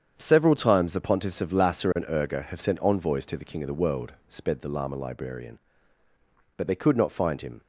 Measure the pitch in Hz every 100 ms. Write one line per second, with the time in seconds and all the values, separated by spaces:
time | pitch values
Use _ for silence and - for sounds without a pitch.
0 | _ _ - 156 160 151 117 98 87 90
1 | - 98 101 - 82 95 92 85 98 87
2 | 76 78 71 71 71 85 - 90 98 101
3 | 82 69 - 78 - 85 69 71 85 67
4 | 60 - _ - - 69 76 71 69 67
5 | 65 58 65 62 58 57 _ _ _ _
6 | _ _ _ _ _ - 85 92 156 120
7 | 98 - 87 69 67 57